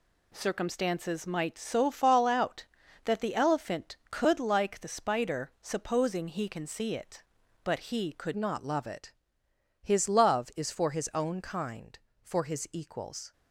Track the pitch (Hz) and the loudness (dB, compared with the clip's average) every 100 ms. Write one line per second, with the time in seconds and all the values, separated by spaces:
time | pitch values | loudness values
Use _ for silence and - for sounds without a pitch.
0 | _ _ _ - 196 185 180 - 185 175 | _ _ _ -4 -2 0 -4 -2 -2 0
1 | - 165 180 180 165 - - 233 277 - | -2 -4 -4 -2 -2 -6 -2 2 2 4
2 | 262 254 240 247 226 - - _ - - | 6 6 6 2 0 -2 -20 _ -20 -8
3 | - 220 226 208 302 311 - 165 - - | -2 0 0 2 4 4 0 -6 -6 -18
4 | _ - 294 330 233 202 202 - 175 - | _ 2 4 4 2 2 2 -6 -12 -8
5 | - 214 226 131 127 _ - 208 - 240 | -2 0 0 -2 -6 _ -6 -6 0 2
6 | 254 185 165 160 202 175 151 - 226 147 | 2 0 -4 -4 -4 -6 -8 -6 -4 -4
7 | - - _ _ _ _ - 160 - 233 | -8 -20 _ _ _ _ -2 -2 -2 -4
8 | 180 - 175 202 208 143 131 147 117 95 | -4 -4 -6 -2 -2 -4 -2 -2 -4 -12
9 | - _ _ _ _ _ _ _ - 202 | -14 _ _ _ _ _ _ _ 0 2
10 | 202 208 220 127 120 - 151 - 160 156 | 4 6 6 4 0 -6 -6 0 0 0
11 | - 156 156 180 - 185 139 113 - - | -2 -2 -2 -4 -6 -6 -6 -8 -14 -20
12 | _ _ - 180 147 147 - 170 151 - | _ _ -2 -2 0 -4 -4 -8 -8 -8
13 | 95 - - _ _ | -8 -10 -14 _ _